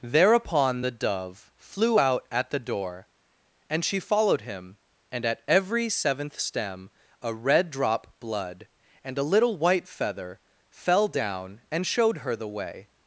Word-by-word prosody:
Thereupon 150 - +4
the 125 0 -1
dove 95 -4 -5
flew 225 +2 +2
out 130 -2 +3
at 125 +1 -2
the 140 - -1
door, 95 -6 -6 0.6
and 160 +2 0
she 195 +4 +1
followed 210 - +2
him, 95 -3 -11 0.3
and 125 -1 -4
at 115 0 -1
every 225 +5 +3
seventh 145 -5 -1
stem 95 -2 -4 0.3
a 115 -2 -3
red 140 +10 +3
drop 135 -5 -1
blood 100 -6 -7 0.4
and 130 +1 -8
a 140 - +1
little 215 +6 +3
white 175 +3 +2
feather 90 +1 -6 0.3
fell 195 +4 +2
down 100 - -5
and 170 +3 -1
showed 225 +1 +3
her 120 -4 -3
the 110 -1 -8
way. 105 -1 -9
130 Hz, 150 wpm, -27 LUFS, -, 0.6 s, Thereupon